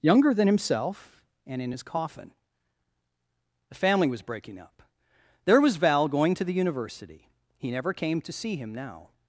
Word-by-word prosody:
Younger 265 - +6
than 210 -3 +3
himself, 200 -1 -1 0.2
and 130 -1 -8
in 125 -1 -6
his 125 +1 -9
coffin! 160 -2 -8 1.4
The - - -21
family 190 -3 +3
was 120 -6 -6
breaking 105 -3 -11
up. 90 - -24 0.6
There 260 - +7
was 285 -7 +4
Val 150 -1 +3
going 150 +5 +2
to 195 - -3
the 180 0 -4
university; 120 - -5 0.3
he 130 - -8
never 130 +10 -3
came 165 -2 -3
to 170 - -12
see 215 +2 -6
him 110 -6 -11
now. 130 +2 -13
160 Hz, 170 wpm, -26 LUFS, 125-190 Hz, 1.4 s, There